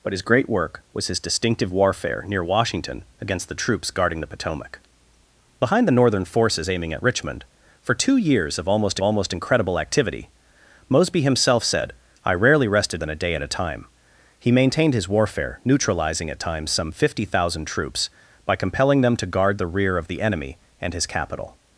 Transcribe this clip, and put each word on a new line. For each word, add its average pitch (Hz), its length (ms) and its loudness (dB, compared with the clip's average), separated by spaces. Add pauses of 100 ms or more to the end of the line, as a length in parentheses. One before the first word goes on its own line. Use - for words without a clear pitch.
But 98 100 -4
his 92 100 -6
great 127 260 4
work 87 340 -2 (100)
was - 140 -6
his 90 120 -4
distinctive 113 520 -2
warfare 90 560 2
near 98 160 -2
Washington 90 600 -2 (160)
against 95 300 -6
the - 60 -8
troops - 360 -2
guarding 85 300 0
the 76 60 -8
Potomac. - 520 -8 (800)
Behind 208 280 2
the 135 100 6
Northern 107 280 4
forces 104 440 0
aiming 85 240 -2
at 67 100 -8
Richmond, 76 420 -2 (380)
for - 100 0
two 269 240 2
years 123 420 2
of 85 80 -4
almost 101 340 0
almost 101 320 0
incredible 92 480 0
activity 92 500 -2 (600)
Mosby 165 320 2
himself 131 420 2
said, 64 300 -4 (320)
"I 92 80 2
rarely 123 340 4
rested 98 340 0
than 78 120 -4
a 78 60 -6
day 85 180 -2
at 73 80 -4
a 71 140 -8
time" 76 320 -6 (500)
he 120 140 2
maintained 131 420 4
his 92 140 -2
warfare, 95 560 -2
neutralizing 85 640 0
at 67 80 -10
times 78 320 -6
some 80 220 -2
fifty 135 320 -2
thousand 85 420 -2
troops - 420 -6 (380)
by 98 80 2
compelling 135 460 2
them 120 160 4
to 104 100 -6
guard 98 320 2
the 87 140 -4
rear 95 260 0
of 80 80 -4
the 80 160 -6
enemy 80 360 -4 (220)
and 87 140 -6
his 85 140 -4
capital. - 480 -6 (220)